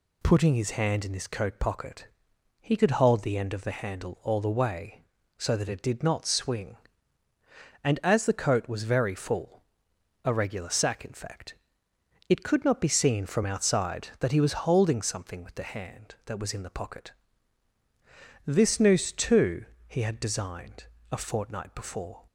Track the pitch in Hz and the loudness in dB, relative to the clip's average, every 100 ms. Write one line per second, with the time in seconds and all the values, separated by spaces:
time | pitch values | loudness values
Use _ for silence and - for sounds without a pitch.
0 | _ _ - 165 160 123 104 - 107 104 | _ _ 4 6 6 2 -2 -2 0 0
1 | 98 95 - - 104 - 117 - - - | -2 -8 -8 -4 -4 -2 -4 -4 -12 -14
2 | - _ _ _ _ _ - 220 208 131 | -20 _ _ _ _ _ -4 2 2 6
3 | 127 117 104 101 98 98 104 - 104 92 | 6 4 0 -4 -2 -4 -6 -8 -8 -8
4 | 90 92 113 110 104 110 123 87 87 - | -10 -8 -2 0 0 0 -2 -4 -12 -18
5 | _ _ _ _ - 110 104 98 127 120 | _ _ _ _ -2 -2 -2 -4 -4 0
6 | 160 147 - - - 117 90 - _ _ | 0 0 -2 -2 -2 -6 -8 -18 _ _
7 | _ _ _ _ _ - - _ 143 151 | _ _ _ _ _ -20 -20 _ -2 0
8 | 175 220 226 - - 123 - 110 110 127 | 4 2 2 0 2 2 2 -4 2 2
9 | 107 92 - 104 - - _ _ _ _ | 2 -4 -2 -2 -2 -18 _ _ _ _
10 | _ _ 131 113 101 101 85 - 139 113 | _ _ -2 0 0 -4 -4 0 0 -2
11 | - - - - - - _ _ _ _ | -12 -14 -16 -14 -18 -20 _ _ _ _
12 | _ _ _ 180 - 294 294 240 156 - | _ _ _ -2 2 0 2 2 0 2
13 | 143 107 95 - 98 98 - 113 90 82 | 2 2 -2 -2 -2 -2 0 0 -2 -6
14 | - - 123 147 147 - - 180 185 120 | -12 -6 0 2 2 0 2 4 4 2
15 | - 95 - 92 85 - - 110 92 - | -2 -6 -12 -14 -12 -12 -10 -10 -12 -14
16 | 107 - - 107 104 101 90 - - - | -20 -20 -10 -6 -6 -6 -10 -10 -10 -10
17 | - _ _ _ _ _ _ _ _ _ | -18 _ _ _ _ _ _ _ _ _
18 | _ - - - - 147 220 - 208 185 | _ -20 -20 -12 0 4 4 6 6 6
19 | - - - 233 107 85 - - - 135 | 2 -6 4 4 4 0 -12 -20 -8 -4
20 | 110 110 110 110 98 85 - - - - | -4 -4 -4 -4 -6 -8 -14 -20 -20 -20
21 | - - - 110 101 101 - - - 110 | -10 -10 -4 -4 -4 -8 -10 -12 -10 -10
22 | 87 - _ | -10 -14 _